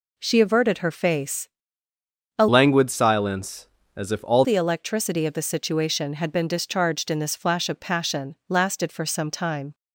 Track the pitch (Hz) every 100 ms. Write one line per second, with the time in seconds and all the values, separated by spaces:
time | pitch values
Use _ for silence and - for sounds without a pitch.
0 | _ _ - 233 202 220 226 180 170 -
1 | 180 156 135 - - _ _ _ _ _
2 | _ _ _ - 214 123 143 135 127 -
3 | 113 110 101 98 95 - - _ _ -
4 | 98 107 - 123 135 202 170 170 - 214
5 | - 170 156 151 - 160 - 156 156 -
6 | 143 147 160 175 165 170 - 196 170 156
7 | - 156 151 - 175 170 - 156 - 170
8 | 160 147 135 - _ 185 190 - 165 -
9 | 160 - 156 - 170 147 139 - _